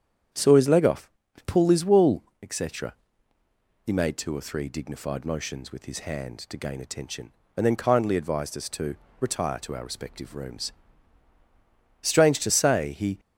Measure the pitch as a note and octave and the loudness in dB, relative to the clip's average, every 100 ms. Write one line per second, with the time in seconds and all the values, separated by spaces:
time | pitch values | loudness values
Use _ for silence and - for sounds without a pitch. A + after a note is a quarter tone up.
0 | _ _ _ - - C#3 C3 E3 D3 D2 | _ _ _ 0 6 6 8 4 4 0
1 | _ _ _ - - F3+ E3+ F3 F3+ G3+ | _ _ _ -16 0 2 6 4 6 6
2 | E3+ E2 _ _ - - F2 - B1 _ | 6 2 _ _ -12 -6 -6 -6 -10 _
3 | _ _ _ _ _ _ _ _ - F#2+ | _ _ _ _ _ _ _ _ -2 0
4 | E2 D2+ - D2 - D#2 C#2 D#2 C#2+ C#2+ | 0 -2 -6 -8 -6 -6 -6 -8 -8 -8
5 | C#2+ C#2 D#2 D#2+ - C#2 C2 - - - | -6 -6 -4 -6 -6 -10 -12 -14 -12 -12
6 | - D2 C2 A1+ - D2 C#2+ C2+ C2 - | -8 -8 -8 -12 -14 -10 -8 -8 -10 -12
7 | C2+ - A#1+ _ _ - A2+ A#2 - B2 | -10 -12 -14 _ _ 0 2 2 2 2
8 | G#2+ F#2 D#2 D2+ D2 C#2+ - - D2+ C#2+ | 4 0 0 -4 -4 -10 -10 -6 -6 -8
9 | _ _ B2+ - E2 B1 - C2 B1 - | _ _ -4 -2 -4 -4 -8 -10 -10 -12
10 | B1+ - B1+ C#2+ C2 A#1 - _ _ _ | -14 -12 -14 -10 -12 -10 -12 _ _ _
11 | _ _ _ _ _ _ _ _ _ _ | _ _ _ _ _ _ _ _ _ _
12 | - - D#3 C#3 - - C#3+ A2 D2 C#2+ | 0 6 6 4 0 2 4 2 0 -4
13 | G2+ F#2+ _ | -4 -4 _